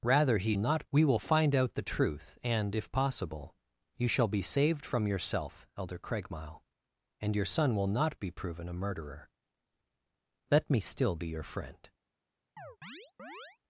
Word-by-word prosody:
Rather 130 -2 +4
he 110 +3 0
not" 150 +10 -1
"We 150 +3 +5
will 135 -7 +3
find 155 -1 +2
out 130 -2 +1
the - - -6
truth, 75 0 -2
and, 110 -3 -1
if 110 - -4
possible, 95 - -2 0.4
you 120 - -1
shall 120 -1 +4
be 100 -2 -2
saved 145 +5 +3
from 110 -4 -1
yourself, 95 -2 +1
Elder - - -7
Craigmile, 80 0 -8 0.6
and 105 0 -2
your 100 -1 0
son 145 - +3
will 100 -1 0
not 150 +10 -1
be 95 -3 -6
proven 85 -1 -8
a - - -8
murderer. 90 -6 -7 1.2
Let 150 +2 +4
me 130 -6 +3
still 105 -1 +3
be 85 +1 -7
your 80 -1 -7
friend." - - -11
110 Hz, 155 wpm, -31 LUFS, 90-135 Hz, 1.2 s, We